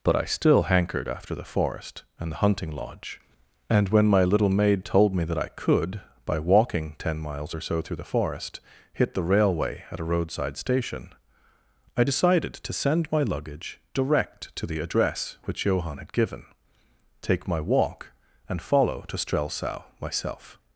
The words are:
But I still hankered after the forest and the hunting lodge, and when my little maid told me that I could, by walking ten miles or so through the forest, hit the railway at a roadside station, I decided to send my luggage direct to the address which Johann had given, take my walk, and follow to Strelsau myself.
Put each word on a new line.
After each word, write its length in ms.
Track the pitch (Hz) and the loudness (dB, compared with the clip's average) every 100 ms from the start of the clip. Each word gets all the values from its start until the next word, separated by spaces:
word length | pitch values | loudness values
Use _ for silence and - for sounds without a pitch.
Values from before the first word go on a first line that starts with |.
But 120 | - | 2
I 100 | 82 | 2
still 380 | - - 156 120 | 0 2 4 6
hankered 440 | 76 92 87 69 64 | 6 2 2 -4 -4
after 280 | 64 - | -8 -6
the 160 | 76 76 | -8 -4
forest 520 | 104 76 50 - - _ _ | -2 -2 -2 -12 -16 _ _
and 120 | 82 | -8
the 100 | 78 | 2
hunting 300 | 104 98 80 | 2 2 -4
lodge, 500 | 73 58 - - - _ _ _ _ _ | -8 -10 -12 -14 -16 _ _ _ _ _
and 200 | 107 98 | 2 4
when 180 | 107 107 | 4 6
my 160 | 98 | 4
little 260 | 92 101 101 | 4 4 4
maid 340 | 98 104 98 | 4 2 2
told 320 | - 98 107 | 2 4 4
me 80 | 92 | 2
that 120 | 82 80 | -2 -2
I 120 | - | -4
could, 520 | - - 110 85 98 - _ | -4 0 0 0 -8 -12 _
by 140 | - 80 | -4 -2
walking 560 | 80 101 120 85 78 76 | 4 4 4 -2 -4 -6
ten 220 | 85 78 | -4 -4
miles 340 | 76 73 76 | -6 -6 -6
or 80 | 80 | -8
so 220 | - 82 | -4 -4
through 160 | - 80 | -4 -8
the 160 | - | -2
forest, 480 | 120 87 73 - - _ - _ | -2 -2 -4 -10 -14 _ -20 _
hit 200 | - 127 | -2 0
the 180 | - 85 | 0 2
railway 520 | 98 104 82 65 82 - | 4 4 2 -2 -4 -12
at 80 | - | -8
a 100 | 82 | -2
roadside 460 | 85 82 - 71 | 0 -2 -4 -6
station, 580 | 71 - 131 - 65 62 - _ _ _ _ _ _ _ - | -6 -2 -2 -2 -10 -12 -20 _ _ _ _ _ _ _ 0
I 80 | |
decided 500 | 123 - 180 180 - | 0 2 4 2 0
to 200 | - - | -8 -10
send 380 | - 139 170 160 | -2 0 0 0
my 120 | 156 | 0
luggage 560 | 127 73 76 76 - - _ | 0 -2 -6 -12 -12 -16 _
direct 600 | - 135 147 - - - - | -2 2 2 0 -10 -14 -8
to 100 | 85 | -4
the 120 | 80 | -4
address 580 | 82 113 92 - - - | 0 2 2 0 -10 -8
which 200 | - 87 | -8 -2
Johann 320 | 104 95 82 69 | 0 0 -2 -8
had 160 | 76 | -6
given, 320 | - 113 60 - _ _ _ _ _ _ _ | -2 0 -2 -14 _ _ _ _ _ _ _
take 240 | - 92 - | -2 -2 0
my 140 | 82 | -2
walk, 500 | 80 131 98 - - _ _ _ - | 0 2 0 -4 -18 _ _ _ -8
and 140 | 87 | -8
follow 400 | - 139 107 64 - | 0 2 2 0 -6
to 100 | 90 | -8
Strelsau 680 | - 85 73 - 69 50 - _ | -2 -2 -2 -4 -6 -8 -14 _
myself. 600 | 76 - - - - - _ | -6 -4 -6 -8 -16 -20 _